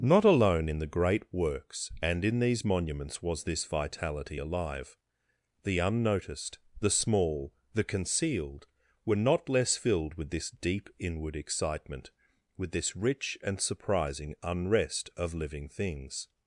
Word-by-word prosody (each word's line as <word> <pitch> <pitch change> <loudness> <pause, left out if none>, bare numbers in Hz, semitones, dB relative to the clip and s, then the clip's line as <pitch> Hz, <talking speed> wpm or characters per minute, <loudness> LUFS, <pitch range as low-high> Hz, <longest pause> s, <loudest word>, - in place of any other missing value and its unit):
Not 190 - +8
alone 100 - +7
in 75 0 -2
the 80 - -3
great 90 +7 +1
works 90 -1 -3
and 85 +4 +1
in 115 +3 +3
these 120 -2 +2
monuments 80 -7 -1
was 85 -2 -2
this - - -1
vitality 75 -1 -4
alive: 75 -1 -5 0.7
the 95 -3 +1
unnoticed, 105 0 0 0.2
the 105 - +2
small, 85 -9 +3 0.2
the - - +3
concealed, 90 - -1 0.4
were 110 -2 +3
not 135 +9 +3
less 125 -2 +5
filled 80 -1 +1
with 80 -4 -8
this - - -4
deep 95 +5 -3
inward 80 -3 -5
excitement, 70 -3 -4 0.4
with 95 -3 -5
this 85 0 -1
rich 130 +8 -1
and 100 -1 -3
surprising 75 -8 -1
unrest 90 +5 +1
of 85 -1 -3
living 75 -3 -6
things. 75 -10 -5
85 Hz, 140 wpm, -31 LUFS, 75-105 Hz, 0.7 s, Not